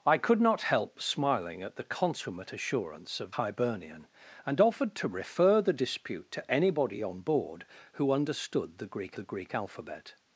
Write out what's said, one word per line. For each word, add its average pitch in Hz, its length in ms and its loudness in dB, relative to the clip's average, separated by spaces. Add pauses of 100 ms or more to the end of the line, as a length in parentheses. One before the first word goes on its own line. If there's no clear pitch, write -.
I 156 140 6
could 226 240 4
not 226 200 4
help - 380 0
smiling 98 640 0
at 98 140 -8
the 123 80 -8
consummate 104 680 -2
assurance 80 680 -4
of 101 160 -10
Hibernian, 101 720 -2 (380)
and 139 160 2
offered 220 340 4
to - 140 -2
refer 175 520 4
the 185 120 2
dispute 120 580 -4
to - 180 -8
anybody 135 540 2
on 92 180 -6
board 87 440 -2 (300)
who 139 180 2
understood 135 640 -2
the 104 100 -10
Greek 98 300 -8
the 104 100 -8
Greek 95 300 -8
alphabet. 85 640 -8 (200)